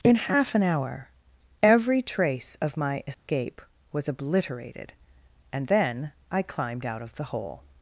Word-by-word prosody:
In 240 Hz, 0 st, +9 dB
half 260 Hz, +3 st, +3 dB
an 215 Hz, -, +5 dB
hour 140 Hz, -7 st, -1 dB, 0.5 s
every 235 Hz, +4 st, +7 dB
trace 135 Hz, -, 0 dB
of 155 Hz, -1 st, -2 dB
my 140 Hz, -2 st, -2 dB
escape 140 Hz, -2 st, -4 dB, 0.3 s
was 145 Hz, 0 st, -3 dB
obliterated, 140 Hz, -2 st, -3 dB, 0.6 s
and 135 Hz, 0 st, -3 dB
then 150 Hz, -, +2 dB, 0.2 s
I 190 Hz, +1 st, +1 dB
climbed 125 Hz, -8 st, -5 dB
out 110 Hz, -1 st, -5 dB
of 115 Hz, -1 st, -14 dB
the 150 Hz, -3 st, -7 dB
hole. 70 Hz, -, -7 dB
145 Hz, 145 wpm, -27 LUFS, 130-190 Hz, 0.6 s, In